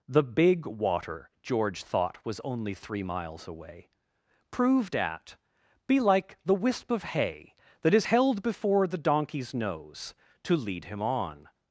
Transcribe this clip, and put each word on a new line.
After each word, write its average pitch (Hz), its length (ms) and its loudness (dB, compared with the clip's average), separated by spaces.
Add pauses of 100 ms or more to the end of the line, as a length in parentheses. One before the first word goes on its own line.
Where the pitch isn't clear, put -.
The 143 160 4
"big 160 420 2
water" 87 640 -4 (120)
George 110 420 -2
thought 90 420 -2
was 113 180 -6
only 117 300 -6
three 101 300 -6
miles 87 440 -8
away 82 420 -14 (600)
proved 247 440 2
at 82 420 -4 (500)
be 269 120 4
like 196 460 2
the 190 80 4
wisp 208 380 0
of 226 140 -2
hay 82 500 -4 (280)
that 165 120 6
is 214 140 4
held 247 360 4
before 202 460 2
the 175 100 -4
donkey's 147 560 0
nose 82 640 -6 (280)
to 175 140 2
lead 95 280 -4
him 101 180 -8
on. 90 460 -4 (220)